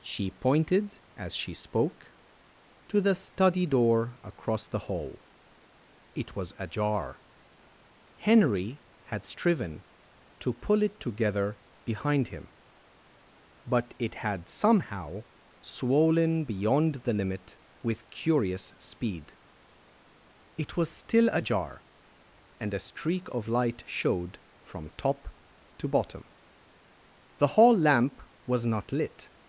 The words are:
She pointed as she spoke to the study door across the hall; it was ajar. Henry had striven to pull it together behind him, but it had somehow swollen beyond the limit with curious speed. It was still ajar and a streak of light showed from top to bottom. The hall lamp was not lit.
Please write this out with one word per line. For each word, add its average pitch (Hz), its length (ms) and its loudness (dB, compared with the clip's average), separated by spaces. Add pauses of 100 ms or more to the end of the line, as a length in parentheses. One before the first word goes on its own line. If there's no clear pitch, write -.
She 95 280 -4
pointed 160 680 0 (160)
as 90 200 -8
she - 180 -6
spoke - 600 -2 (760)
to 208 140 2
the 196 120 2
study 185 540 0
door 120 560 2
across - 440 -4
the - 220 -6
hall; 82 380 -6 (880)
it - 200 -6
was 92 220 -6
ajar. 98 680 -4 (920)
Henry 139 680 2 (220)
had - 240 -6
striven 123 560 -2 (560)
to 123 140 -2
pull 208 280 0
it 208 180 -2
together 104 600 -2 (260)
behind 135 440 0
him, - 200 -12 (1160)
but 120 320 0
it 113 160 -4
had 98 340 -4
somehow 104 760 0 (360)
swollen 160 840 2
beyond 123 580 0
the 120 100 0
limit 95 440 -2 (260)
with 113 260 -2
curious 107 680 0
speed. 90 540 -6 (1200)
It - 180 -8
was 170 140 0
still 233 420 2
ajar 101 540 -2 (720)
and 104 140 -4
a 98 140 -4
streak 180 480 -4
of 113 160 -4
light 120 360 0
showed 92 540 -4 (220)
from 78 340 -10
top - 320 -4 (480)
to - 140 -6
bottom. 113 420 -2 (1040)
The 143 120 4
hall 233 280 8
lamp 147 460 2 (240)
was 120 200 0
not 113 280 -2
lit. - 360 -6 (200)